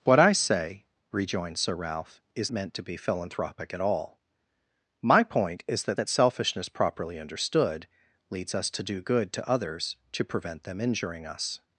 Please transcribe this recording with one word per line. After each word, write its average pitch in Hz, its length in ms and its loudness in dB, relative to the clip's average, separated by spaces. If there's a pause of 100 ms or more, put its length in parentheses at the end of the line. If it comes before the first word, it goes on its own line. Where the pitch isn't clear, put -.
"What 131 140 10
I 175 140 10
say," 95 540 0 (260)
rejoined 90 480 -2
Sir - 160 0
Ralph, 80 460 -6 (120)
"is 110 180 -4
meant 98 240 -4
to 95 80 -8
be 87 140 -8
philanthropic 87 760 -4
at 90 80 -6
all; 95 380 0 (800)
my 156 220 6
point 92 440 -2
is - 180 -2
that 110 160 -2
that 110 140 -2
selfishness 123 580 2
properly 85 500 -2
understood 78 720 -2 (420)
leads 92 240 -6
us 95 180 -2
to - 120 -8
do 98 180 -4
good 110 320 0
to - 160 -6
others 98 460 -2 (160)
to - 140 -4
prevent 85 380 -6
them 95 180 -8
injuring 90 440 -4
us. - 360 -10 (160)